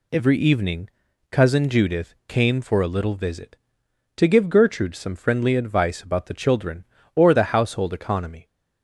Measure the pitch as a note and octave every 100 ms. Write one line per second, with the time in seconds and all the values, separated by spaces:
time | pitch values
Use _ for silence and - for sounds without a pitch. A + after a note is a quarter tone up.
0 | _ E3 B2 C#3 D3+ C3 F#2 E2+ F#2+ _
1 | _ _ _ - C3 C#3+ C#3+ A#2+ G2 E2+
2 | E2+ _ - B2 A#2+ B2+ - G2+ F2 F#2
3 | G#2 G2+ F#2 E2+ - _ _ _ _ _
4 | _ - E3+ A3 F#3+ G3+ A3+ - F#2+ -
5 | G2 F#2 - A#2+ A#2+ B2+ A#2 G2+ F2 -
6 | F#2 F2+ - - - B2 E2+ E2+ - _
7 | _ - E3+ C3+ G2+ A2+ G2 - F#2 F2+
8 | - G2 E2+ E2 _ _ _ _